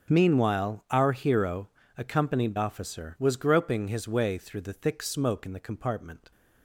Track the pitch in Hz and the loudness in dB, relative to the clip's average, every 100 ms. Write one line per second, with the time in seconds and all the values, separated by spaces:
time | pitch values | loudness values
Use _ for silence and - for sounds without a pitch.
0 | - 160 180 139 110 98 101 107 _ 131 | 4 4 6 6 4 2 -2 -6 _ 2
1 | 139 127 147 117 92 90 101 _ _ - | 2 2 2 2 2 -4 -10 _ _ -12
2 | 120 156 151 135 117 104 107 - 92 - | -4 -2 0 0 0 -2 -4 -4 -12 -10
3 | 80 85 135 127 147 160 170 113 101 113 | -12 0 0 2 4 4 2 -4 -2 -6
4 | 110 117 110 92 - 104 92 - 151 151 | -2 -2 0 -2 -8 -10 -10 -4 -4 -4
5 | - - 135 98 98 95 - 107 131 107 | -8 -2 0 -2 -6 -12 -10 -6 -4 -6
6 | 82 82 _ _ _ _ | -8 -18 _ _ _ _